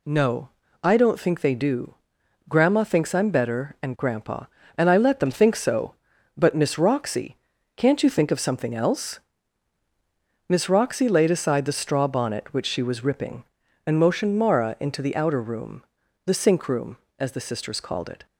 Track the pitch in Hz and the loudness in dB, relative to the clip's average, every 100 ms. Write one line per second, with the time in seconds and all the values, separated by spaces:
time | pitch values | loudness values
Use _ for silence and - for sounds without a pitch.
0 | - 151 135 120 - _ _ _ 175 233 | -2 0 0 -2 -10 _ _ _ 2 4
1 | 240 - 185 170 147 120 143 123 - _ | 4 2 -2 0 0 0 -2 -2 -6 _
2 | _ _ _ _ - 156 165 208 214 170 | _ _ _ _ 0 4 4 2 2 0
3 | 156 185 214 151 117 120 143 - 135 123 | 2 0 0 0 0 -4 -8 -10 -10 -4
4 | 135 110 - - - _ _ - 175 185 | -4 -4 -8 -10 -12 _ _ 0 4 6
5 | 254 269 139 - 214 214 - 117 - _ | 4 2 -2 4 4 4 -2 -2 -4 _
6 | _ _ _ - 165 156 143 - 180 277 | _ _ _ 0 2 2 -2 2 2 2
7 | - 127 - - _ _ _ - 247 285 | -4 -8 -8 -18 _ _ _ 0 2 4
8 | 285 - 151 143 - 131 120 117 127 214 | 2 2 0 0 -2 -4 -4 -2 0 -2
9 | - - _ _ _ _ _ _ _ _ | -6 -14 _ _ _ _ _ _ _ _
10 | _ _ _ _ _ 180 - 196 247 - | _ _ _ _ _ -2 2 2 2 0
11 | 254 175 160 175 - 143 139 143 - 143 | 2 4 4 2 0 0 0 -6 -2 0
12 | 139 135 117 107 - 135 - - 123 117 | 0 0 -2 -4 -4 -6 -4 -4 -2 -2
13 | 131 135 - 120 _ _ _ _ - 156 | -4 -4 -8 -10 _ _ _ _ -2 4
14 | 170 175 208 202 226 147 113 - 143 - | 4 2 -2 0 2 2 0 -4 -8 -6
15 | 139 139 156 139 113 113 113 113 _ _ | -4 -2 -2 -2 -4 -8 -10 -16 _ _
16 | _ _ - 190 220 180 - 120 117 120 | _ _ -4 2 2 2 0 -4 -6 -14
17 | _ _ 135 131 - 117 - 107 - 90 | _ _ -8 -8 -8 -10 -8 -10 -6 -8
18 | 85 90 - | -8 -14 -20